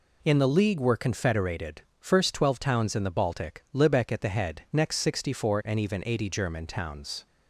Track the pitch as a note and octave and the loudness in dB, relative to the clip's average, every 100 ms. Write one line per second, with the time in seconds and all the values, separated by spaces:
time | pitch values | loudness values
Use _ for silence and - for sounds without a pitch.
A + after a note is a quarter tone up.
0 | _ _ D#3+ D3 C3 D3+ G#3 F3 B2 A2+ | _ _ 2 4 6 4 4 2 0 2
1 | C3 G#2 C3 A2 F#2 E2 D#2+ D2 _ _ | 0 0 2 2 0 -4 -8 -12 _ _
2 | - F#3+ F3+ - C#3+ B2+ C#3 A#2+ G#2+ A2+ | 2 2 2 2 0 2 0 0 0 -2
3 | F#2+ F2+ F#2 - E2 - _ C3 D3+ C#3 | -2 0 -2 -2 -10 -12 _ 2 4 4
4 | A2 A2+ G#2 G2 F2 D#2 - D3 D#3 - | 0 -4 -2 -2 -4 -6 -4 -2 0 0
5 | - - - C3 A2 G#2 G#2+ A2 G#2 G2 | -2 -2 -6 -2 0 0 0 -2 -2 -4
6 | A2+ A2+ G#2 G2 F#2 D#2+ D#2+ - D#2+ D2 | -4 -4 -2 -2 -4 -4 -6 -6 -6 -8
7 | C#2+ - _ _ | -10 -12 _ _